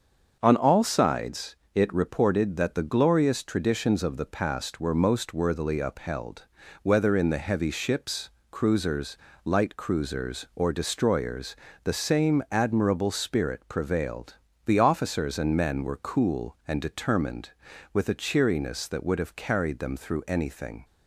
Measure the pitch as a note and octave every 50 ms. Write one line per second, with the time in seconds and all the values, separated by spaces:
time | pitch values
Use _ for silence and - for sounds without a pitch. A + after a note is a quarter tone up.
0 | _ _ _ _ _ _ _ _ - A2+ A#2+ - - C3+ E3+ G#3 A3+ - - -
1 | B2+ E2 C2+ A#1 A1+ B1 - - - - - _ _ _ _ G2+ G2+ - - F2+
2 | F2 - - - A#2+ G#2 F2+ G2+ A2 G#2 F2 D#2+ F2 F2 _ F2+ D#2+ D2+ A#2 A#2
3 | C#3 D#3+ E3+ D#3+ D3 C#3 B2+ - - - - G2 D#2+ A2+ A#2 - - A#2+ G#2+ F2
4 | F#2 D#2+ C2+ C2 D2+ - - - F2 D#2 C#2 C2 - - - - D#2+ E2 D#2+ E2
5 | F2+ G2+ A#2+ A#2 - - - D#2+ E2+ E2+ E2 D#2 D#2 D#2 D#2 D2 C#2 C2+ - -
6 | - E2 D#2 B1+ A#1 A1+ G1+ - - _ _ - - - - - _ G2 G#2 G#2+
7 | G2+ G#2 G2+ F#2+ F2 E2 D#2 C#2 C#2+ F#2 G2+ E2 E2 D#2 - - - - B2+ D3
8 | _ - - - - - _ _ _ _ - - - A2 A2 G#2 F2 F2 D2+ C#2+
9 | C#2 - - _ - - - - _ D#2+ F2+ G2+ G#2+ - - - - - F#2+ D#2+
10 | D2 C2+ C2+ C2 B1+ B1+ - - - _ _ - F2 E2+ D2+ E2+ D#2+ - - -
11 | B2+ A#2 G2 D2+ B1 A#1+ B1 C2 C2 - - - - - - - _ E2+ D#2+ -
12 | - - D#3+ D3+ D#3 D#3 D3+ C#3+ - _ G2+ G#2+ A#2+ A#2 A2+ A2 G#2 G2+ G2 E2+
13 | G2 G2+ - - - - - A2+ F2 C#2 B1+ - _ _ - F2+ D2+ C#2+ F2+ E2
14 | D2 B1 A#1 A#1+ A#1+ - - _ _ _ _ _ _ - G#2 G2+ A2+ C#3 E3 -
15 | C3+ - - - D#2 C#2+ C#2 - D#2 D#2 D#2 E2+ E2+ D2+ C2+ C2+ C#2 C2 C#2+ -
16 | - - - C#3 B2 F#2 D2 B1+ A#1 A#1+ - _ _ - D#2 D2 - D#2 _ -
17 | - - A#2 F#2 D2+ B1+ A#1+ A#1 - - _ _ _ - - - - _ _ G#2
18 | F#2 - G2 - - - - D3 C#3 A#2 F2 D2+ C#2 B1 B1 - - - - C#2+
19 | - E2 F#2 E2 F2 - _ - - - A#2 G2+ F2 D#2 C#2 B1 - C2 C2+ C2+
20 | - - E2+ D#2 - - F2+ F2 D#2+ C2+ - - - A#1 A1 A1+ C2 _ _ _
21 | _